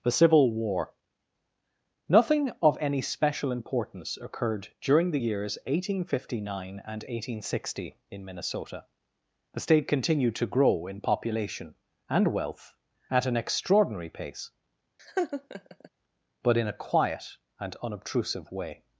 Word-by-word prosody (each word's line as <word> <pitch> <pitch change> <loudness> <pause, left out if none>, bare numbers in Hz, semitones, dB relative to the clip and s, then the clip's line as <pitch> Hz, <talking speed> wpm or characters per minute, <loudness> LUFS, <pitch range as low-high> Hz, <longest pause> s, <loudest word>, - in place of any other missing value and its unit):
THE 120 - +3
CIVIL 155 -3 +7
WAR. 110 -4 -2 1.1
Nothing 250 - +6
of 155 -4 +6
any 140 -2 0
special 150 -1 0
importance 125 -2 -4
occurred 110 -4 -4
during 165 +6 +4
the 145 - +1
years 105 -5 -2
eighteen 180 +6 -1
fifty 120 -9 -3
nine 100 0 -7
and 110 0 -7
eighteen 115 -2 -5
sixty - - -5
in 100 0 -11
Minnesota. 95 -2 -6 0.7
The - - -5
state 155 -2 +4
continued 135 -4 +2
to 120 - 0
grow 120 -10 +3
in 95 +1 -8
population 105 -9 -2 0.3
and - - +4
wealth - - -4 0.4
at 130 0 +3
an 120 - +1
extraordinary 195 - +2
pace, - - -9 1.9
but 120 -1 +5
in 115 -2 +2
a 105 - -6
quiet - - 0 0.2
and - - -7
unobtrusive - - -3
way. - - -7
120 Hz, 125 wpm, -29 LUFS, 105-150 Hz, 1.9 s, CIVIL